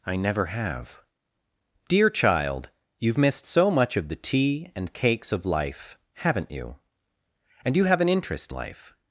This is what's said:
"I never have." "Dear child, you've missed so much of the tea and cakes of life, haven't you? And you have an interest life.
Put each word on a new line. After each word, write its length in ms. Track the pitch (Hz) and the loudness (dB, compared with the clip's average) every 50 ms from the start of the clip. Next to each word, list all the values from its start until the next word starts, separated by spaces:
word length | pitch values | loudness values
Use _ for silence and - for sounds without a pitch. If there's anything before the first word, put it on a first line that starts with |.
| _ | _
"I 100 | 92 92 | -4 -4
never 320 | 92 95 104 101 104 92 | -2 0 0 0 0 -2
have." 540 | 82 98 117 113 92 69 60 58 - - - _ _ _ _ _ _ _ _ _ _ _ _ _ _ _ _ _ | -2 -4 -6 -4 -4 -6 -6 -10 -12 -18 -20 _ _ _ _ _ _ _ _ _ _ _ _ _ _ _ _ _
"Dear 220 | _ 170 202 214 214 | _ 2 4 4 4
child, 600 | 214 - - 107 90 78 73 71 67 65 64 - _ _ _ _ _ _ | 2 2 2 4 4 2 0 -2 -4 -6 -8 -12 _ _ _ _ _ _
you've 180 | 117 117 113 | -2 0 2
missed 280 | 139 143 143 135 - - | 4 4 2 2 0 -6
so 240 | - - 170 180 202 | 0 2 4 4 4
much 280 | 185 139 123 - - | 4 2 2 2 0
of 100 | 104 80 | -4 -4
the 80 | 73 80 | -4 -8
tea 560 | - - - - 135 135 139 143 151 170 - _ | -6 -4 -2 0 2 2 0 -2 -4 -8 -10 _
and 180 | 98 92 90 _ | -8 -8 -8 _
cakes 380 | - - 120 117 113 - - | 0 0 0 0 0 -2 -4
of 140 | 107 92 87 | -4 -2 -2
life, 520 | 92 85 76 73 71 69 - - - - _ _ _ _ | 0 0 0 -2 -4 -6 -10 -18 -20 -20 _ _ _ _
haven't 340 | - - 175 135 107 82 - | -4 -2 0 0 0 -4 -6
you? 280 | - 67 60 58 65 - _ _ _ _ _ _ _ _ _ _ _ _ _ _ _ _ - | -8 -10 -10 -10 -12 -16 _ _ _ _ _ _ _ _ _ _ _ _ _ _ _ _ -4
And 120 | 123 131 | 0 2
you 80 | 185 196 | 2 4
have 180 | 185 185 165 | 4 4 2
an 80 | 180 175 | 2 2
interest 440 | 185 185 180 - - - - - | 2 0 -2 -4 -6 -6 -6 -8
life. 440 | - - 113 - - - - - _ _ _ _ | -8 -8 -8 -10 -12 -18 -20 -20 _ _ _ _